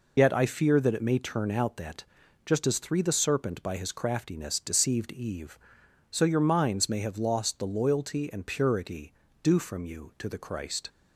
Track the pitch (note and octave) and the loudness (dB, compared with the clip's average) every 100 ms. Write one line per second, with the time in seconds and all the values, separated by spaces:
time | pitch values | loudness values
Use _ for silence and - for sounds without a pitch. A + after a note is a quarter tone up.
0 | _ - C3+ B2+ C3 - D3+ D3 C3 A2 | _ 4 4 4 0 2 4 4 4 2
1 | A2+ B2+ - A2+ G#2 G#2+ A#2+ - D#2+ D#2 | 0 0 0 -2 0 0 0 -2 -12 -12
2 | - _ _ _ - D3+ C3+ - - E3+ | -18 _ _ _ -2 0 2 -2 -2 -2
3 | F3 - - C#3+ F#2+ E2+ F#2+ F#2 F#2 - | 0 0 2 0 -2 -6 -6 -6 -6 -4
4 | A#2 A#2+ - D#2 D2+ - - - - A#2+ | -2 -2 -6 -10 -6 -6 -2 0 2 0
5 | A2 - A#2+ F2+ D2+ - - - _ _ | -2 -8 -6 -6 -10 -16 -20 -20 _ _
6 | _ - E3 D#3+ D3+ E3+ C#3 G2 - G#2+ | _ 2 4 4 4 4 2 0 -2 -2
7 | G#2 G2+ A2+ A2+ G#2+ - G2 G#2 C3 C#3+ | -4 -2 0 0 -2 -4 -4 0 2 0
8 | C#3 D3 D3 G2+ - - C3+ G#2+ F2 E2+ | -2 -6 -4 -8 -8 0 2 2 -2 -10
9 | D2+ _ _ _ D#3 F3 - F2+ E2+ D#2+ | -12 _ _ _ 4 4 2 -8 -8 -10
10 | C#2+ _ G#2+ - - D#2 D2 - - _ | -14 _ -8 -8 -8 -8 -6 -8 -10 _
11 | _ | _